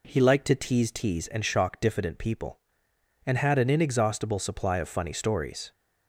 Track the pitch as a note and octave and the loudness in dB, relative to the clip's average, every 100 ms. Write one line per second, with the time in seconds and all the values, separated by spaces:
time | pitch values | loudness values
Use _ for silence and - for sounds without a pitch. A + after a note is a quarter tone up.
0 | - C#3 B2+ C#3 - C3+ - B2 A#2 - | 0 4 6 4 2 0 2 0 0 -2
1 | A2 E2 - A2 G#2 A2 F#2 - A2+ - | -4 -4 -4 -4 -2 0 0 0 -2 0
2 | E2+ - A2+ A2+ C2 - _ _ _ _ | -6 -4 -6 -4 -8 -12 _ _ _ _
3 | _ _ - B2 C#3+ C#3 B2 D3+ D#3 B2 | _ _ -2 0 2 2 4 2 2 2
4 | G#2+ G#2+ A2 G2+ - - F#2+ F2+ D#2 - | 0 0 -4 -4 -4 -4 -2 0 -2 -4
5 | E2+ D2+ A2 G2+ C2+ - - _ _ _ | -4 -4 -2 -2 -4 -8 -14 _ _ _